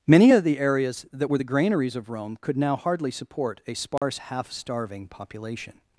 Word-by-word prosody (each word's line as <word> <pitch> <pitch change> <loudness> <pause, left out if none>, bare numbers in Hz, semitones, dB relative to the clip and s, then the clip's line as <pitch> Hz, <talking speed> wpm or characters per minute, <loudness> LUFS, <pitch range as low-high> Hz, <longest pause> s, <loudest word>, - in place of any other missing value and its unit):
Many 190 - +11
of 225 -8 +7
the 150 -3 +1
areas 135 -3 0
that 145 +1 -3
were 140 0 +1
the 135 - -4
granaries 140 -1 +1
of 115 -3 -9
Rome 110 -1 -9
could 145 -3 -4
now 140 0 +1
hardly 165 -3 -2
support - - -7
a 120 - -9
sparse, 140 +1 -3
half 130 -2 -8
starving 110 -6 -8
population. 110 +4 -12
135 Hz, 190 wpm, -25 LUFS, 115-145 Hz, -, Many